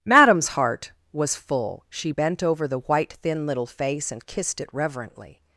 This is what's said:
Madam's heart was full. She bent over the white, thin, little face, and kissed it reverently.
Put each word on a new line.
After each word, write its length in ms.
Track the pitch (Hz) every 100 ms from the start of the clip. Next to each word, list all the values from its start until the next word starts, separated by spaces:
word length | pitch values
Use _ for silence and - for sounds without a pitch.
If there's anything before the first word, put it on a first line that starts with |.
Madam's 460 | 214 269 269 180 -
heart 440 | - 123 117 - _ _
was 220 | 151 147
full. 500 | - - 135 104 90 _
She 240 | - 165
bent 320 | 147 156 175
over 240 | 175 160 151
the 100 | 127
white, 360 | - 151 156
thin, 320 | - 165 156 147
little 200 | 131 120
face, 460 | - 139 143 -
and 120 | 117
kissed 360 | - - 175 -
it 80 | -
reverently. 680 | 131 151 131 113 - 90 - _